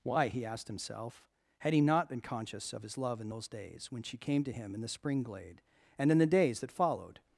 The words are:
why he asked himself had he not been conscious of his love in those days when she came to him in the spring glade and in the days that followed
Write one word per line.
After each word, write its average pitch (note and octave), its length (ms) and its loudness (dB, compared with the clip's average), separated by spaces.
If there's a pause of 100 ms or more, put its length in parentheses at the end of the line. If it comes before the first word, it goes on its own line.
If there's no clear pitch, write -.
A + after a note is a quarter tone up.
why C3 240 2
he A#2+ 180 -4
asked A2+ 220 -8
himself A2 600 -10 (320)
had D3+ 140 2
he D#3 80 8
not D#3 280 4
been B2 120 -6
conscious A2 520 -8
of A2 80 -8
his G#2+ 160 -10
love B2 240 -4
in G#2+ 80 -8
those A2 220 -8
days F2 420 -14
when A#2 120 -8
she - 140 -10
came C#3+ 280 0
to C3 80 -8
him G#2 220 -8
in A2 60 -6
the A2+ 80 -6
spring C#3 340 -2
glade F#2 380 -10 (360)
and C#3 140 4
in D#3+ 80 8
the D#3+ 80 8
days D#3 340 4
that C3 100 -8
followed G#2 480 -2 (200)